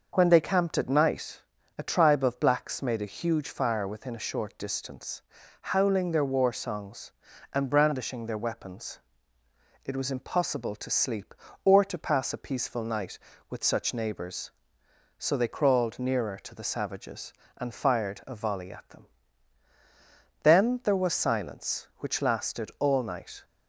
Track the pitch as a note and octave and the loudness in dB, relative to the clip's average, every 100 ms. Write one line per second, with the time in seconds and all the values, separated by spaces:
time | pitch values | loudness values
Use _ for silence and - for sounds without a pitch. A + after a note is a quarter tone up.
0 | _ - F3 E3+ - F#3 E3+ - - C#3+ | _ 2 8 6 6 0 2 -2 2 4
1 | D#3 D#2 - - _ _ _ - - - | 4 0 -10 -16 _ _ _ -12 -4 4
2 | D#3 D3 C3 - C#3+ B2 - - C3 A2+ | 6 6 2 2 2 2 -4 -6 -2 -2
3 | G#2 - E3+ D#3+ C#3+ - B2+ A2 G2 G#2+ | -4 -4 0 0 -2 -2 -2 0 -4 -6
4 | B2+ A#2 - B2+ G#2+ - C3+ - - C#2 | -8 -8 -6 -4 -6 -8 -6 -6 -8 -12
5 | - - _ - - _ - F#3+ G3+ F#3+ | -12 -12 _ -20 -20 _ -4 0 2 2
6 | F3+ D#3+ C#3 C3 B2+ - - G#2+ G2+ A2+ | 2 0 2 2 2 0 -6 -6 -8 -14
7 | - _ - - - C#3 C3+ D3 D3+ C3+ | -18 _ -20 -20 -4 -2 2 4 4 2
8 | - B2 A2+ G#2+ A2+ A2+ F#2+ F#2+ - - | -6 -8 -6 -4 -4 -6 -12 -12 -12 -14
9 | _ _ _ _ _ _ _ _ - C3+ | _ _ _ _ _ _ _ _ -6 -4
10 | C3 C3 - F3+ E3+ B2+ A#2 G#2+ - - | -2 -4 0 0 0 -2 -4 -8 -2 0
11 | - A2 - - - - - G3 G3 F3 | 0 -2 -6 -20 -20 0 6 6 6 -6
12 | - C#3 - A2+ - B2+ - A#2+ A2+ A2 | 0 0 0 -6 -4 -4 -2 -4 -2 -2
13 | G#2+ - - - _ - - A2 - A#2+ | -4 -10 -18 -20 _ -4 0 0 -2 -4
14 | A2 G#2 F2+ - - _ _ _ _ _ | -4 -4 -8 -8 -12 _ _ _ _ _
15 | _ _ - C3+ A#2+ - D3 B2+ A#2 - | _ _ -4 0 0 2 4 4 2 -2
16 | B2+ C3 A2 G2 - A2 G#2+ A#2+ G2+ G2 | -2 0 -2 -6 -12 -8 -6 -4 -4 -6
17 | - - - _ _ - B2 - C#3 A#2+ | -12 -12 -14 _ _ -10 -8 0 2 2
18 | G2+ G2+ - A2 G#2+ G2 F#2 G2+ _ - | 0 -6 -12 -6 -4 -4 -6 -14 _ -20
19 | - _ _ _ _ _ _ _ _ _ | -20 _ _ _ _ _ _ _ _ _
20 | _ _ _ _ D3+ F3 A3+ B3 - G3 | _ _ _ _ 6 6 6 0 0 2
21 | F#3 - D3 A2 E2 - - - - _ | 2 2 2 0 -2 -8 -6 -6 -8 _
22 | C#3 - C3+ A2+ - - A2 - C#3+ C3+ | -6 0 0 0 -2 -6 -8 -2 2 2
23 | A2+ F2 - - _ _ | 0 -8 -10 -18 _ _